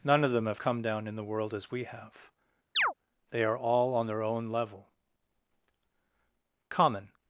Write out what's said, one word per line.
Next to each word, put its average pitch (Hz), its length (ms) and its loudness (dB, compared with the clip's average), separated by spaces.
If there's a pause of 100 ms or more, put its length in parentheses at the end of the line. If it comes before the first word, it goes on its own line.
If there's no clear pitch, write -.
None 147 200 6
of 135 80 4
them 117 160 2
have 104 140 -4
come 120 240 -2
down 107 260 -2
in 107 80 -8
the 110 80 -6
world 107 300 -4
as 101 180 -8
we 123 140 -6
have. - 440 -18 (1000)
They 117 120 0
are 110 140 2
all 123 360 2
on 117 140 0
their 110 140 -2
own 113 280 -2
level. 107 380 -4 (1800)
Common. 107 480 2 (140)